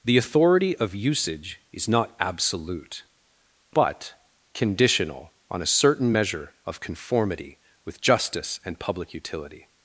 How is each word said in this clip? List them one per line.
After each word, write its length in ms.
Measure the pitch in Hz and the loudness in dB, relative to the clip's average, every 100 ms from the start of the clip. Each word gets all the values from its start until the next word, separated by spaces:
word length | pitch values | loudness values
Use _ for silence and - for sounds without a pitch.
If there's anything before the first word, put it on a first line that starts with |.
The 140 | 117 123 | 4 4
authority 600 | - 151 170 185 190 165 | 4 4 6 4 2 0
of 180 | 107 101 | -2 0
usage 640 | 120 147 - 78 76 - _ | -2 0 -2 -6 -12 -18 _
is 140 | - - | -6 2
not 280 | 117 107 - | 2 0 -4
absolute, 840 | 90 87 - 90 80 87 - - - _ _ _ _ _ _ | -6 -2 -2 -2 -6 -10 -10 -18 -18 _ _ _ _ _ _
but 400 | 160 90 73 - - _ _ _ | 2 2 -2 -16 -18 _ _ _
conditional 800 | - 110 98 123 - 80 65 82 _ _ | -2 0 4 4 4 -2 -6 -16 _ _
on 100 | 92 | -4
a 40 | 82 | 0
certain 480 | - 143 147 123 | 4 4 4 2
measure 420 | 113 104 80 73 _ - | 2 0 -4 -12 _ -12
of 160 | 85 | -10
conformity 760 | - 82 - 120 107 82 69 _ _ _ - | -10 -12 -2 0 0 -4 -10 _ _ _ -16
with 160 | - | -4
justice 580 | - 117 - 87 - - - | 2 2 2 -6 -6 -8 -10
and 120 | 80 | -8
public 360 | - 90 85 | -6 -6 -8
utility. 540 | 80 - 80 73 - _ _ | -12 -10 -10 -10 -16 _ _